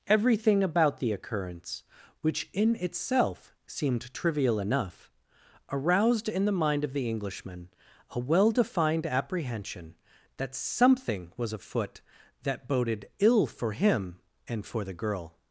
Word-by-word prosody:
Everything 215 -1 +5
about 165 -5 +3
the 120 -4 0
occurrence, 95 -4 -6 0.4
which 160 0 -1
in 220 +5 +3
itself 180 +7 -1
seemed 125 -4 -3
trivial 140 - +1
enough, 100 -2 -3 0.6
aroused 195 - +3
in 200 -2 0
the 210 - +2
mind 150 -6 +1
of 140 -3 -2
the 135 -5 -1
Englishman 95 -5 -7 0.4
a - - -3
well 170 - +4
defined 165 -9 +1
apprehension 120 - -3 0.4
that 135 0 -5
something 245 - +3
was 115 -3 -3
afoot 105 - -5 0.4
that 135 -2 -4
boded 115 -6 -1
ill 220 +1 +6
for 115 -3 -4
him 105 - +1 0.3
and 110 -3 -5
for 110 -4 -4
the 95 - -7
girl. 90 -4 -5
140 Hz, 130 wpm, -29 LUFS, -, 0.6 s, ill